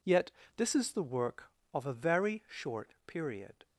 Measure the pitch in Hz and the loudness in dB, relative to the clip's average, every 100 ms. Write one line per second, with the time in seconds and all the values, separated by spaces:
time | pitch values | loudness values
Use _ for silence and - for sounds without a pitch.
0 | - 180 - _ - - 233 294 233 226 | 6 4 4 _ -20 -4 2 2 2 -2
1 | 135 123 120 - - _ _ 147 131 120 | -2 0 0 -2 -20 _ _ -4 -4 0
2 | 165 175 208 214 _ - 143 110 - _ | 2 4 2 -4 _ -8 -6 -6 -8 _
3 | - 170 151 101 98 - - | -12 -6 -6 -6 -12 -20 -20